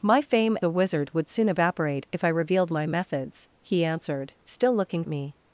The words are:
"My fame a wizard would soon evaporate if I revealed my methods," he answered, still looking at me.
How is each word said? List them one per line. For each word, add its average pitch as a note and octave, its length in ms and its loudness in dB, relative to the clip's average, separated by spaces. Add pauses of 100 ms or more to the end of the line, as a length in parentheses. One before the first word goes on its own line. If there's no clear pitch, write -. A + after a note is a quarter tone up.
"My A3 160 6
fame A3+ 440 2
a E3+ 60 2
wizard E3+ 440 0
would D#3+ 140 0
soon A3 200 0
evaporate D#3+ 640 0
if - 140 -4
I F3 40 4
revealed E3 440 2
my D3+ 140 -2
methods," D3+ 640 -4 (140)
he F3 220 0
answered, D#3 480 -4 (120)
still B3 300 0
looking F3+ 300 -2
at E3 80 -6
me. C#3+ 280 -6 (180)